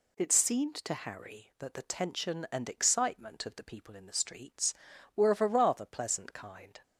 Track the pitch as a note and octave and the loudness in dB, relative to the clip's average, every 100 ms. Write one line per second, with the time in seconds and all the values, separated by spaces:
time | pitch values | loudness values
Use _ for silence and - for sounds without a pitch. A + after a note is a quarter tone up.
0 | _ - E3 - - A#3+ D4 - - D3 | _ -6 4 4 4 2 0 -4 -6 -6
1 | - G2 - C#3+ - _ C3+ - - - | -6 -10 -14 -16 -20 _ -10 -10 -10 -4
2 | F3+ - - E3 D#3+ C3 A#2 - - - | -4 -2 -4 -4 -4 -4 -4 2 4 4
3 | B3 - A3 - - - - G#2+ - G2+ | 0 -2 -16 -10 -10 -10 -14 -14 -14 -18
4 | F#2+ - - - - - - - - - | -6 -4 -4 -6 -18 -4 -4 -4 -20 -20
5 | - - G#3+ G#3 G#3+ A#3+ A3+ B2+ G#2+ - | -10 4 4 6 4 6 4 4 -6 -6
6 | A#2 - F2+ - G#2 F#2+ - - _ | -4 -4 -6 -14 -16 -16 -18 -20 _